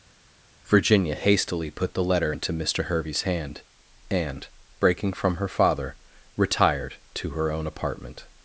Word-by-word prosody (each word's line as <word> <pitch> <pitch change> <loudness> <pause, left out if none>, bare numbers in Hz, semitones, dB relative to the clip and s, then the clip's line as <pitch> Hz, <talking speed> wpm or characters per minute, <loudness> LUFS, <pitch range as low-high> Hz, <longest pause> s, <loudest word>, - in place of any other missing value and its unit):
Virginia 100 -6 +5
hastily 90 -5 +1
put 90 +5 -4
the 95 - 0
letter 90 -4 +1
into 75 +3 -3
Mister 80 -1 0
Hervey's 80 -3 -1
hand, 80 -6 -4 0.5
and, 75 -7 -2 0.3
breaking 95 +2 +2
from 90 -1 -1
her 100 0 -3
father, - - +1 0.4
retired - - +2 0.2
to - - -4
her 80 -1 -1
own 80 0 -4
apartment. 80 - -7
85 Hz, 135 wpm, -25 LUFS, 80-95 Hz, 0.5 s, Virginia